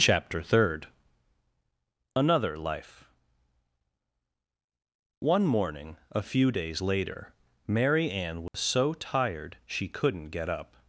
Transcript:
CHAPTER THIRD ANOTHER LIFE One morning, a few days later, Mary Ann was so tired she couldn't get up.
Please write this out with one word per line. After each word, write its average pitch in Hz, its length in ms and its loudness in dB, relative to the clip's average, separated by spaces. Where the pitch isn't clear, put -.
CHAPTER 82 340 0
THIRD 85 460 2
ANOTHER 131 420 2
LIFE 80 480 -8
One 185 260 4
morning, 82 520 0
a 104 120 -2
few 131 280 2
days 82 300 -4
later, 95 540 -2
Mary 139 420 2
Ann 85 320 -4
was - 200 -10
so 139 320 0
tired 107 720 -4
she - 240 -6
couldn't 90 400 -2
get 82 180 -4
up. 78 300 -6